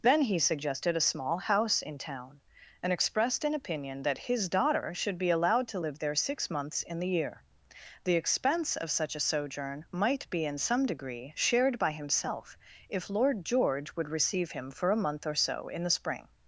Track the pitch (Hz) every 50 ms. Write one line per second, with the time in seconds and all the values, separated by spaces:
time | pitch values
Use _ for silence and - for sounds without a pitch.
0 | - 240 285 320 285 220 196 165 - - 165 147 147 147 135 - - 180 165 165
1 | 151 - - 151 131 131 165 185 - - 208 202 233 220 - - - 156 147 135
2 | - - 139 127 123 131 - 143 _ - - - - - - _ - 185 180 -
3 | - - - 214 220 254 - - - 294 302 285 - - 165 147 139 135 135 135
4 | 139 147 135 - - - 247 233 196 170 - 190 233 302 277 143 - 147 180 -
5 | - 208 185 170 185 175 170 165 165 175 214 247 254 - - 185 165 156 139 151
6 | 160 147 151 - - - 285 - - - 175 147 143 151 - - - - 170 165
7 | 180 190 185 170 151 123 - - _ _ _ _ _ _ - - - - - -
8 | _ 180 175 165 165 - - - - 262 320 349 220 - - - - 156 - -
9 | 160 147 - 151 - - - 151 147 143 - 147 139 139 139 147 156 _ - 175
10 | 196 233 277 262 - - - 170 160 147 147 147 - - 240 262 269 247 165 131
11 | 139 131 123 120 123 143 160 - - - 240 240 254 269 240 226 190 156 151 156
12 | 147 147 - - - 156 - 120 - - - - - - - - - - - 180
13 | 180 - 196 208 247 285 262 202 160 - 233 254 220 151 135 139 143 - - 170
14 | 160 147 151 156 - - - 185 175 - - 139 127 135 135 - 185 180 208 226
15 | 190 151 147 151 - 156 147 - - - - - - - - 175 175 175 - -
16 | _ 170 131 - - - _ _ _